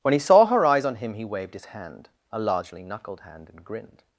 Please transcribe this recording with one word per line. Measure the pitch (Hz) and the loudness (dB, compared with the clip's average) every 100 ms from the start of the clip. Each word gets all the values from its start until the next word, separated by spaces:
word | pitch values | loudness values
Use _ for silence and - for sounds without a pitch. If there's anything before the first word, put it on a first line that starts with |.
When | 139 | 2
he | 143 | 0
saw | - 196 220 | 8 8 8
her | 240 | 4
eyes | 156 143 135 | 2 2 0
on | 113 | -6
him | 113 | -10
he | 107 110 | -8 -8
waved | 101 95 | -8 -10
his | 95 - | -14 -16
hand, | 107 85 - - _ _ | -14 -14 -16 -20 _ _
a | 113 | -6
largely | 107 90 87 87 | -2 -2 -4 -14
knuckled | 92 104 - 92 | -14 -14 -12 -16
hand, | 90 80 80 | -16 -20 -20
and | 85 | -20
grinned. | 82 110 101 _ _ | -14 -14 -14 _ _